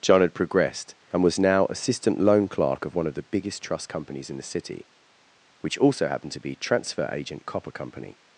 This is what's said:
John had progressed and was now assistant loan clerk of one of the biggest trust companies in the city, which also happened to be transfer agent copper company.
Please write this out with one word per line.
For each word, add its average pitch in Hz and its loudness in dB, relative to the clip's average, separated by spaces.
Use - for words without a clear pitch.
John 95 8
had 87 4
progressed 85 -2
and 90 2
was 87 4
now 95 4
assistant - -2
loan 104 4
clerk 69 0
of 73 -10
one 85 0
of 76 -2
the 73 -8
biggest 98 -6
trust - -6
companies 71 -10
in 69 -8
the 67 -12
city, - -10
which - -6
also 131 4
happened 69 -6
to - -12
be 69 -8
transfer - -2
agent 73 -8
copper - -8
company. 60 -14